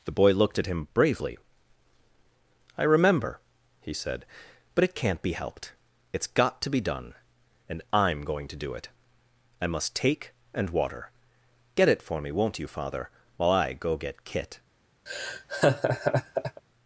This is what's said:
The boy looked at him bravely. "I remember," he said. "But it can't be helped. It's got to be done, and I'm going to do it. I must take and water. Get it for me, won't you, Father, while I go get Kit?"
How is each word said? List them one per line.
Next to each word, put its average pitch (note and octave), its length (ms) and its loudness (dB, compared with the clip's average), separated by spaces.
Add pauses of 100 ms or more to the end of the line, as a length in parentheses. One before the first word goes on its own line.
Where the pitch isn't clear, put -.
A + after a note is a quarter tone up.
The E2 60 -4
boy G2 220 6
looked G#2 240 2
at A2 80 0
him E2+ 300 -4
bravely. A2+ 420 2 (1400)
"I - 80 -2
remember," D#3+ 560 4 (420)
he D#2 120 -8
said. C2 320 -6 (480)
"But F3 100 4
it F3+ 120 -2
can't F#2+ 260 -2
be F2 120 -2
helped. - 400 -10 (380)
It's - 140 -4
got - 380 0
to C#3+ 80 -4
be C3+ 100 0
done, C2 320 -6 (560)
and E2 140 -8 (100)
I'm F2 320 2
going D2 260 -4
to D#2+ 80 -12
do C#2+ 180 -6
it. - 140 -12 (720)
I F2 80 -2
must E2 280 -4
take - 380 -2 (200)
and G2+ 160 -2
water. C2+ 440 -4 (600)
Get F#3 140 6
it A2+ 140 2
for D#2 180 -4
me, C#2+ 100 -6
won't G2 280 0
you, D2+ 80 -6
Father, C#2 420 -6 (280)
while F2 120 2
I E2+ 240 2
go D#2+ 240 -2
get - 260 -10
Kit?" - 360 -8 (2250)